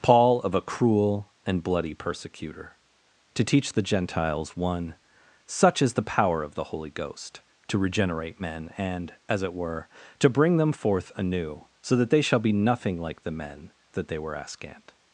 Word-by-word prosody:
Paul 120 0 +7
of 95 0 -2
a 95 - +3
cruel 105 -3 +2
and 95 -3 0
bloody 85 -2 -1
persecutor, - - -10 0.6
to - - +3
teach 140 0 +3
the 110 - +1
Gentiles 80 -6 -2
one 90 -2 -3 0.5
Such - - +5
is - - +3
the - - +1
power 80 -2 +2
of 75 -1 -9
the - - -4
Holy 80 -1 -8
Ghost - - -10 0.3
to - - 0
regenerate 90 -4 -1
men, 80 -3 -8
and, 90 -4 -5 0.2
as 105 -4 0
it 95 - -3
were, 85 -2 -6 0.3
to 145 - +7
bring 155 +7 +5
them 155 -1 +4
forth 100 -10 -1
anew, 90 -6 -4
so 130 - +2
that 125 -2 +3
they 150 - +6
shall 145 - +4
be 110 -1 +2
nothing 105 -2 +1
like 80 -2 -8
the 85 - -7
men 75 -2 -11 0.2
that - - -5
they 80 - -5
were 75 0 -7
askant. 75 - -13
90 Hz, 180 wpm, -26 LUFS, 80-110 Hz, 0.6 s, Paul